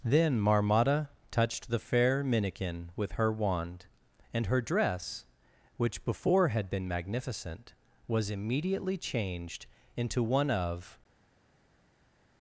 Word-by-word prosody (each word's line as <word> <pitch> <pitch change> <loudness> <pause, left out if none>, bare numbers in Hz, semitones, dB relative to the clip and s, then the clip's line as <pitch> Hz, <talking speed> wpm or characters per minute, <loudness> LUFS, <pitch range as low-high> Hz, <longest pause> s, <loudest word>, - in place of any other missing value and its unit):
Then 145 +1 +4
Marmotta 105 +8 +4 0.2
touched 115 -1 0
the 115 - +1
fair 125 +4 +3
Minikin 95 -8 -1
with 100 -3 -3
her 110 +4 +2
wand, 90 -5 -2 0.5
and 115 -1 0
her 130 +5 +2
dress, 90 - -1 0.5
which 120 -1 -2
before 180 +9 +4
had 110 -7 -2
been 95 -2 -3
magnificent, 90 0 -5 0.3
was 110 -3 0
immediately 155 - -1
changed 95 - -4 0.3
into 120 0 0
one 135 +5 +2
of. 85 -6 -3
110 Hz, 110 wpm, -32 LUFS, 95-125 Hz, 0.5 s, Then